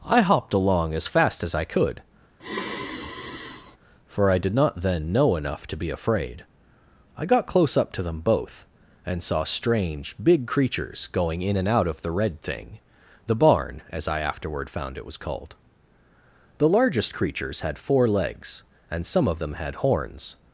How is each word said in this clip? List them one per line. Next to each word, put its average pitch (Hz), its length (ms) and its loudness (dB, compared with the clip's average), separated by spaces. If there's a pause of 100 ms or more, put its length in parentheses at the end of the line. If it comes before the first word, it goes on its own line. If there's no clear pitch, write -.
I 240 180 6
hopped 175 320 4
along 92 420 4
as 80 120 -2
fast - 380 2
as 85 100 -2
I 80 120 0
could, - 360 0 (2000)
for 98 220 2
I 92 100 6
did 95 160 0
not 135 280 2
then 87 300 0
know 120 240 4
enough 73 320 -6
to 90 80 -6
be 82 120 -4
afraid. 76 560 -2 (720)
I 131 100 -6
got 240 200 2
close 170 300 2
up - 160 0
to - 100 -4
them 82 180 -4
both, - 460 -2 (400)
and 87 160 -4
saw 80 220 0
strange, 90 760 -2
big 139 260 4
creatures - 680 -2
going 87 300 0
in 101 140 0
and 95 120 2
out 107 180 2
of 80 160 -4
the 85 80 -2
red 92 320 -2
thing 58 380 -10 (460)
the 110 100 0
barn, 95 440 4 (100)
as 82 160 -4
I 78 140 -2
afterward 73 480 -6
found 69 300 -8
it - 80 -12
was - 100 -10
called. - 380 -8 (1040)
The 151 100 4
largest 196 460 2
creatures 71 460 -4
had 76 180 -4
four 131 280 2
legs, 87 580 -2 (260)
and 85 160 -4
some 170 200 2
of 80 120 0
them 76 160 -4
had 73 220 -6
horns. 76 600 -2 (160)